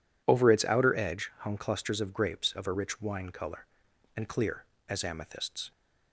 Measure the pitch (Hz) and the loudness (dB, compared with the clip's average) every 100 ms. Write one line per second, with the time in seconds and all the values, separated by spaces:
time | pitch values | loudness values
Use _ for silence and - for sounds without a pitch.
0 | _ _ - 127 123 107 - 113 127 - | _ _ 4 8 8 8 4 4 4 2
1 | 95 92 - - 107 104 - 104 - 107 | -2 -4 -8 -8 -8 -6 -4 -4 -2 -4
2 | 101 98 98 87 - 95 95 95 101 - | -4 -2 -2 0 -4 -4 -4 -4 -4 -6
3 | 104 98 92 - 80 - - _ _ _ | -6 -6 -8 -8 -8 -8 -16 _ _ _
4 | _ - 110 - 104 - _ _ - 101 | _ -10 -6 -2 -2 -4 _ _ -8 -6
5 | 90 80 76 - - - - _ _ _ | -6 -8 -12 -10 -10 -10 -14 _ _ _
6 | _ | _